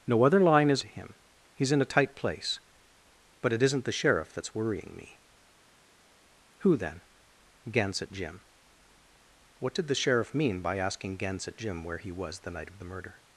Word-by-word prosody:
"No 120 -1 +5
other 165 +10 +8
line 150 -5 +7
is 135 - +3
to - - -3
him. - - -16 0.4
He's 135 +1 0
in 145 - +5
a 135 - -2
tight 140 -2 +4
place. - - -3 0.8
But 125 -2 +1
it 115 +3 +1
isn't 135 -2 +3
the - - -2
sheriff - - +1
that's - - -9
worrying 110 -2 -4
me." - - -18 1.4
"Who, - - +5
then?" - - -7 0.7
"Gansett 100 -6 -1
Jim." 95 -5 -10 1.2
"What 130 +1 -5
did 190 -5 -2
the 135 - 0
sheriff 120 -2 +2
mean 135 -11 0
by 90 +2 -2
asking 95 0 -4
Gansett 95 -1 -6
Jim 95 -7 -7
where 85 0 -8
he 95 - -11
was 90 -1 -8
the 95 - -11
night 85 -2 -10
of 95 +3 -23
the 90 - -14
murder?" 95 +1 -13
110 Hz, 180 wpm, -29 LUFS, 95-135 Hz, 1.4 s, other